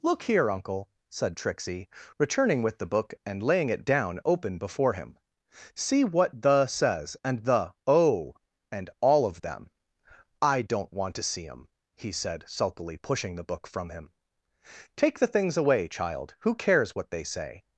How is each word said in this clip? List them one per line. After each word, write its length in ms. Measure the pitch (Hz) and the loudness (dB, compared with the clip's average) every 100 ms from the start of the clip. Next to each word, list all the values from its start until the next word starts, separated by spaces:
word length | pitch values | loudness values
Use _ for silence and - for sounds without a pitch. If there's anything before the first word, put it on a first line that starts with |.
'Look 200 | 330 349 | 0 0
here, 280 | - 208 117 | 2 2 2
Uncle,' 380 | 95 - 98 98 _ _ | 0 -4 -6 -8 _ _
said 260 | - 113 | -4 -4
Trixie, 540 | 85 104 - - 90 98 - - _ | -2 -4 -4 -8 -8 -10 -20 -20 _
returning 460 | 143 - 254 135 | 0 2 2 2
with 140 | 113 - | 0 -2
the 80 | |
book 280 | 90 104 - - | 0 0 0 -10
and 180 | - 98 | -8 -4
laying 240 | 117 185 139 | 0 2 0
it 160 | 101 | -2
down 380 | - 139 98 87 | 2 2 2 -2
open 340 | - 175 104 90 | 0 0 -2 -6
before 360 | 101 - 135 | -8 0 0
him. 260 | 98 60 - _ _ _ - - | 0 -8 -16 _ _ _ -20 -20
'See 300 | - - 277 | -10 0 2
what 360 | 247 165 180 117 | 2 2 0 2
the 260 | 139 139 131 | 4 4 2
says, 500 | - 135 85 76 - | 2 0 0 -6 -6
and 220 | 135 123 | -4 -2
the; 300 | 113 120 85 _ | 2 2 0 _
oh, 520 | - 156 165 98 71 - _ _ _ | 4 6 6 2 -4 -14 _ _ _
and 180 | 104 92 _ | -10 -10 _
all 240 | 127 147 | 4 4
of 160 | 113 87 | 2 -4
them!' 300 | 85 55 - _ _ _ _ - _ _ | -10 -10 -14 _ _ _ _ -20 _ _
'I 200 | 143 135 | 2 2
don't 320 | 110 110 95 | 0 -4 -4
want 220 | 95 95 | -4 -4
to 140 | - - | -4 -6
see 200 | - 80 | -8 -10
'em,' 180 | 64 - _ _ _ | -16 -20 _ _ _
he 160 | 107 | -8
said, 320 | 92 95 82 - | -6 -6 -6 -10
sulkily 480 | - 98 - 85 | -2 -2 -2 -12
pushing 400 | 80 - 135 101 | -12 -4 -4 -4
the 140 | 87 85 | -8 -8
book 180 | 85 - | -8 -8
from 220 | 95 87 | -8 -8
him. 240 | 82 80 _ _ _ _ _ - - - | -12 -16 _ _ _ _ _ -20 -20 -20
'Take 240 | - 302 - | 0 0 4
the 80 | 233 | 0
things 300 | 208 185 165 | 2 0 2
away, 320 | 143 123 85 | 4 2 0
child; 460 | - 87 73 69 - | -4 -4 -4 -10 -4
who 160 | 220 | -2
cares 400 | 233 - 170 110 | 0 4 4 4
what 160 | 101 90 | -4 -6
they 140 | 85 | -6
say? 400 | 78 - 73 95 _ | -6 -8 -10 -12 _